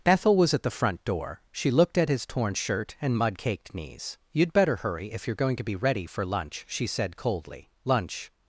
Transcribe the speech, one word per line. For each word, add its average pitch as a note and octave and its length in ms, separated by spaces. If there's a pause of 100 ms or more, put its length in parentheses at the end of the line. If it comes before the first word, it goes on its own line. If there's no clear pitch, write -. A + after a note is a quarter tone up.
Ethel F#3+ 320
was F3+ 180
at C#3 100
the A#2 80
front G2 340
door. D#2 360 (100)
She - 180
looked D3+ 280
at D#3+ 120
his C3+ 160
torn G#2+ 300
shirt - 480
and C3 120
mud A2 220
caked - 380
knees. D2 440 (140)
"You'd D#3+ 220
better F3 240
hurry F#2 340
if - 160
you're A2+ 80
going C3 220
to A2+ 120
be G2+ 60
ready G#2+ 300
for G2 200
lunch," F2+ 440
she - 180
said F#2+ 300
coldly. D2+ 520 (140)
"Lunch?" - 480 (160)